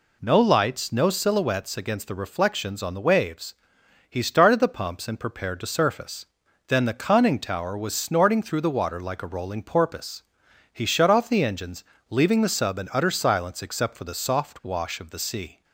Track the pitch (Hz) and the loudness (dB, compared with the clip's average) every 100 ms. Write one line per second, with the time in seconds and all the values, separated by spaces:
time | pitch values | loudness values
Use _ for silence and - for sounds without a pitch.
0 | _ _ 101 170 233 123 104 - - 117 | _ _ 2 4 6 4 4 -2 -4 0
1 | 175 190 208 208 143 95 - - 98 104 | 0 2 0 0 0 -2 -6 -8 -6 -6
2 | - 95 98 - 202 - 101 101 92 92 | -6 -8 -8 0 0 0 -8 -6 -6 -2
3 | 123 190 92 82 - _ _ _ _ _ | 2 2 2 -8 -16 _ _ _ _ _
4 | _ 127 113 - 185 233 247 - 90 90 | _ -4 0 6 6 6 0 0 -6 -6
5 | - 110 117 - 95 92 - - 151 - | -8 -6 -8 -6 -6 -6 -6 0 0 0
6 | - - - _ _ _ _ 131 120 107 | -14 -14 -16 _ _ _ _ 0 2 -2
7 | - 214 247 123 - 90 87 104 107 - | 2 4 6 2 -4 -6 -4 -6 -6 -6
8 | - 165 196 220 - 156 160 127 85 87 | -2 4 4 2 0 -2 0 0 -2 -4
9 | 92 92 87 90 92 107 - 170 165 - | -8 -8 -8 -6 -6 -8 -2 0 0 -2
10 | - - _ _ _ _ _ - 117 - | -12 -14 _ _ _ _ _ -6 -2 4
11 | 170 220 226 226 127 95 87 87 _ _ | 6 4 4 0 0 -2 -8 -12 _ _
12 | _ 117 170 226 214 - 104 95 92 131 | _ 2 4 4 2 0 -2 -2 -4 0
13 | 180 - 135 98 87 - 92 - 117 - | 0 2 2 2 0 -10 -10 -4 -4 -4
14 | 87 85 - 131 143 - 92 90 82 - | -12 -8 -2 -2 -2 -14 -6 -4 -4 -8
15 | 82 87 - 107 85 _ _ | -10 -8 -6 -6 -10 _ _